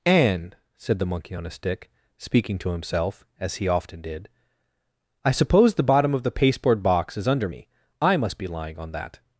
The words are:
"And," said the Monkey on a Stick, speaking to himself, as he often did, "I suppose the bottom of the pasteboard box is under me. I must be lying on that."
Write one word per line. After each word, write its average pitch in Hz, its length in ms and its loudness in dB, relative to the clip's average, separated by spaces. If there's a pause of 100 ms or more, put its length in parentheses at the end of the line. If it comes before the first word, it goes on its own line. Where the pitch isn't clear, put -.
"And," 104 500 2 (220)
said - 200 -2
the 92 80 -2
Monkey 90 300 -6
on 85 120 -8
a 82 40 -8
Stick, - 420 -6 (240)
speaking 104 440 0
to 92 100 -4
himself, 87 560 -4 (120)
as 92 180 -6
he 95 120 -4
often 87 320 -2
did, 80 300 -10 (960)
"I 131 60 2
suppose 196 420 4
the 147 100 0
bottom 139 300 4
of 127 100 -4
the 123 80 -2
pasteboard 127 500 2
box 90 360 2
is 101 100 -4
under 123 220 0
me. 73 200 -12 (340)
I 180 160 2
must - 200 -2
be 95 100 -8
lying 80 300 -8
on 80 140 -10
that." - 280 -10 (200)